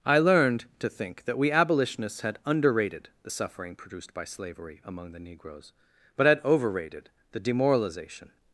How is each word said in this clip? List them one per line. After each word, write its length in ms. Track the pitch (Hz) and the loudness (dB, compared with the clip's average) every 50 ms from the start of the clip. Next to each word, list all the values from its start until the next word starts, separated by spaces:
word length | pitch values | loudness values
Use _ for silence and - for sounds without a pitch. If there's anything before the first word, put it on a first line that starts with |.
| _ | _
I 120 | 131 143 | 4 4
learned 480 | 151 160 180 190 170 143 127 120 117 - - _ _ | 4 6 6 6 6 6 4 2 0 -6 -10 _ _
to 100 | - 110 | -6 -6
think 360 | - - 110 90 90 - _ | -4 -6 -8 -8 -8 -8 _
that 120 | - 120 | -6 -2
we 140 | 127 139 147 | 0 0 2
abolitionists 680 | 147 160 170 160 170 139 131 120 - - 113 104 - - | 4 2 4 4 4 2 2 0 -2 -8 -8 -8 -8 -6
had 180 | - 110 104 - _ | -6 -6 -6 -6 _
underrated 640 | 143 151 160 143 143 117 113 104 95 - - - - _ _ | -2 0 2 2 2 2 2 0 -2 -4 -10 -16 -20 _ _
the 80 | _ | _
suffering 480 | 107 - - 107 - - - 90 87 87 | -12 -6 -6 -6 -6 -6 -10 -12 -12 -12
produced 380 | - - 90 95 90 - - _ | -16 -14 -14 -14 -14 -14 -12 _
by 100 | 90 82 | -12 -12
slavery 560 | - - - 98 87 82 - 85 80 78 80 _ | -12 -12 -12 -12 -12 -10 -12 -14 -14 -14 -14 _
among 260 | 101 92 87 87 85 | -12 -12 -12 -12 -14
the 80 | 82 85 | -14 -16
negroes, 540 | 87 87 87 80 - 82 76 73 - - _ _ _ _ _ _ _ _ _ | -16 -16 -18 -16 -16 -16 -16 -16 -18 -20 _ _ _ _ _ _ _ _ _
but 100 | - 139 | 4 6
had 140 | 151 151 147 - | 6 6 4 4
overrated 640 | 131 156 151 123 110 95 92 82 78 - 73 _ _ _ _ _ _ | 2 2 4 4 0 -2 -2 -6 -6 -12 -16 _ _ _ _ _ _
the 80 | - 113 | -12 -4
demoralization. 920 | 95 123 120 123 135 143 139 120 107 92 80 87 80 - - - 80 - _ _ _ _ | -2 0 2 2 4 4 4 2 2 -2 -6 -10 -14 -14 -18 -20 -20 -20 _ _ _ _